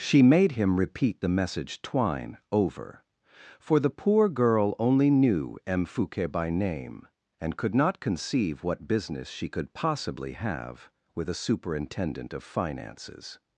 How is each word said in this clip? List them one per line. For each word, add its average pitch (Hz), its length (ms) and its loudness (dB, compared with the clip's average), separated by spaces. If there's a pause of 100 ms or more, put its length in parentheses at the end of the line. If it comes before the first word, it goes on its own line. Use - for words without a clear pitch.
She 139 200 8
made 160 300 8
him 98 280 2
repeat 95 440 -2
the 95 60 -2
message 90 540 -2
twine 82 560 -4 (160)
over, 90 500 -2 (560)
for 151 220 2
the 135 80 0
poor 214 400 2
girl 113 500 2
only 135 300 4
knew 101 560 4
M. 92 220 0
Fouquet 92 400 -4
by 82 240 -2
name, 80 560 -4 (340)
and 80 160 -4
could 104 180 -4
not 151 240 0
conceive 92 640 -2
what 82 240 -4
business 82 400 -4
she - 220 -8
could - 260 -8
possibly 69 600 -6
have 65 580 -8 (240)
with 82 140 -4
a 90 40 -4
superintendent 76 1000 -4
of 69 80 -8
finances. - 960 -8 (200)